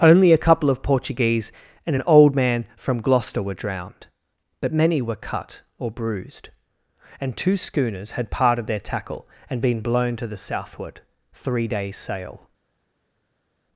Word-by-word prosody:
Only 170 +2 +9
a 165 - +9
couple 160 -3 +4
of 130 0 -3
Portuguese 120 -5 0 0.3
and 160 - -1
an 130 -1 0
old 150 -3 +9
man 125 -3 +1
from 125 -3 -2
Gloucester 125 -4 +1
were 100 0 -5
drowned, 95 -1 -8 0.5
but - - -2
many 160 -2 +2
were 115 -2 -4
cut - - -8 0.2
or 120 - -4
bruised; 110 -4 -7 0.7
and 130 -4 -5
two 190 +2 +1
schooners 115 - -2
had 120 -3 -5
parted 120 -3 +1
their 110 - -1
tackle 95 - -7 0.2
and 125 - -4
been 120 -3 0
blown 120 +1 0
to 115 - -6
the 105 -2 -9
southward, - - -4 0.3
three 120 -3 -3
days' 100 -3 -3
sail. 95 -1 -5
120 Hz, 155 wpm, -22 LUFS, 110-140 Hz, 0.7 s, Only